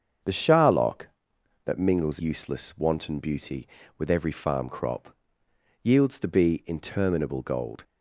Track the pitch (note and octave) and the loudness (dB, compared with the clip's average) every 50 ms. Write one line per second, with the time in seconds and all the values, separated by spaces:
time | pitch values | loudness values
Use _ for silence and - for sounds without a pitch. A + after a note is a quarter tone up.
0 | _ _ _ _ _ G2 G2 - - - D#3 E3 D#3+ C3+ F#2 C#2 A#1+ A1 - _ | _ _ _ _ _ -4 -2 0 4 4 6 8 8 6 6 4 2 0 -2 _
1 | - _ _ _ _ _ _ _ _ _ _ _ _ - - - F#2 F#2+ F#2 F2+ | -20 _ _ _ _ _ _ _ _ _ _ _ _ -6 -2 0 2 2 2 2
2 | D#2+ D2+ D2 - F2 D#2+ D2+ - - - C#2 C2 - - - - D2+ D#2+ D#2+ D#2 | 2 0 -2 -2 -4 -4 -4 -4 -6 -6 -6 -6 -6 -8 -6 -2 0 0 0 -2
3 | - - D#2 D2 - D2+ D2 C#2+ - - C#2+ C2+ - _ - - - - _ _ | -4 -6 -6 -6 -4 -4 -4 -4 -6 -8 -10 -10 -10 _ -20 -20 -20 -20 _ _
4 | D#2 D2+ F2 E2+ D#2 D#2+ D2 - - D#2+ C#2+ C2+ B1+ B1+ - - - B1 A#1+ - | 0 0 0 0 0 -4 -6 -4 -4 -2 -2 -2 -4 -6 -8 -6 -6 -6 -6 -6
5 | _ - _ _ _ _ _ _ _ _ _ _ _ _ _ _ _ A#2 B2+ C#3 | _ -18 _ _ _ _ _ _ _ _ _ _ _ _ _ _ _ 4 4 4
6 | C#3 C3 - - - F2 - G2 F2 E2+ E2 - _ - E2 D#2 - - - G2+ | 4 2 0 -6 -6 0 4 4 4 4 2 0 _ -8 -8 -8 -8 -6 -4 -2
7 | G2 F#2 F2 D#2+ D2+ B1+ C2+ C2 C2 - C2+ B1 B1 A1+ A1+ - - _ _ _ | 0 0 0 0 -2 -2 -4 -8 -4 -4 -4 -4 -4 -8 -10 -14 -18 _ _ _